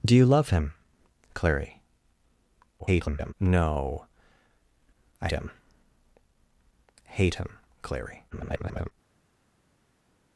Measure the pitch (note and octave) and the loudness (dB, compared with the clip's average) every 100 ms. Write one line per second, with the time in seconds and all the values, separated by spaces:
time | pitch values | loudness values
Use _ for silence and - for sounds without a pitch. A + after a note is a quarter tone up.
0 | A2 B2 B2+ C#3+ C#3+ F2 D2 - _ _ | 6 6 8 4 4 0 0 -8 _ _
1 | _ _ _ - E2+ C#2 - - _ _ | _ _ _ -2 0 0 -4 -16 _ _
2 | _ _ _ _ _ _ _ _ F#2+ F2+ | _ _ _ _ _ _ _ _ 0 0
3 | - C#2 - - F#2+ F2+ D#2+ D2 C2+ C#2 | 0 -6 -8 -2 2 4 2 -2 -4 -8
4 | - _ _ _ _ _ _ _ _ _ | -14 _ _ _ _ _ _ _ _ _
5 | _ _ E2+ - - - _ _ _ _ | _ _ -4 -4 -6 -16 _ _ _ _
6 | _ _ _ _ _ _ _ _ _ _ | _ _ _ _ _ _ _ _ _ _
7 | _ - F#2 - - - _ _ - C2 | _ 0 0 0 -10 -12 _ _ -10 -8
8 | A1 - _ - - - - - - _ | -10 -16 _ -14 -10 -8 -8 -8 -10 _
9 | _ _ _ _ _ _ _ _ _ _ | _ _ _ _ _ _ _ _ _ _
10 | _ _ _ | _ _ _